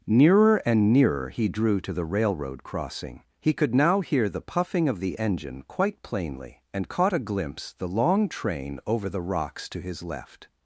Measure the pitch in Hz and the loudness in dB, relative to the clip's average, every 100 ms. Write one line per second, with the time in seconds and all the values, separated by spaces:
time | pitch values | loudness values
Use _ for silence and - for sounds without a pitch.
0 | - 113 156 196 214 214 - 113 104 127 | 4 6 8 8 6 4 2 4 6 6
1 | 120 71 65 - 107 104 110 98 - 85 | 4 2 -4 -2 -2 0 0 0 -2 -4
2 | 82 101 110 82 69 65 - 87 71 - | -2 0 0 0 -6 -8 -8 -6 -6 -8
3 | 71 62 _ _ 156 151 143 123 156 196 | -12 -14 _ _ -2 0 2 4 2 2
4 | - 139 104 85 - 175 180 180 156 95 | 0 0 0 -2 -4 -4 -2 0 0 0
5 | 92 78 110 87 73 65 - - 202 - | -4 -2 -2 -2 -4 -12 -10 -2 -2 -4
6 | - 107 82 65 62 - _ 98 95 - | -8 -4 -4 -6 -12 -16 _ -6 -6 0
7 | 190 175 104 101 76 69 - _ 90 98 | 0 0 -2 -2 -4 -8 -16 _ -4 0
8 | 139 196 208 - 110 78 67 69 - 113 | 2 2 0 -2 -4 -4 -6 -8 -4 -2
9 | 98 92 87 90 76 - - 90 92 85 | -2 -4 -2 -2 -4 -8 -10 -8 -8 -8
10 | 87 69 - - - _ | -8 -8 -10 -20 -20 _